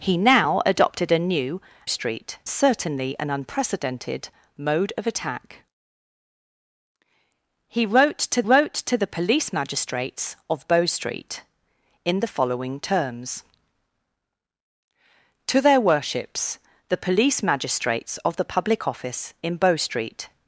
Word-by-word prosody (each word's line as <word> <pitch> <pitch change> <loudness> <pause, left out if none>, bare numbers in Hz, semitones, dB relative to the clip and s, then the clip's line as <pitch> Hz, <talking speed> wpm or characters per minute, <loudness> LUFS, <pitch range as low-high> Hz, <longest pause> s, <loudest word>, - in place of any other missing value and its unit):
He 185 -3 +1
now 245 +6 +6
adopted 180 -2 +2
a 165 - +6
new 170 -1 -2 0.2
street - - -4
certainly 150 - +1
an 150 -1 -3
unprecedented 140 - -4 0.3
mode 150 +7 -1
of - - -5
attack. 230 - -5 2.0
He 235 -1 0
wrote 260 +8 +5
to 245 - +2
wrote 265 +6 +5
to 245 - 0
the 200 -5 -1
police 225 - 0
magistrates 135 -2 -3
of 160 -4 -4
Bow 170 0 +4
street 170 - -4 0.6
in 180 +2 +1
the 230 - -1
following 130 - -2
terms: 130 -11 -3 2.1
"To 265 - +4
their 275 -1 +7
Worships, 155 - 0 0.3
the 180 - +1
Police 220 +10 +2
Magistrates 125 - -1
of 170 - -2
the 185 - -1
Public 215 +6 -1
Office 125 -2 -5
in 170 +1 -3
Bow 180 -1 +4
street. 115 -6 -4
175 Hz, 115 wpm, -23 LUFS, 140-225 Hz, 2.1 s, their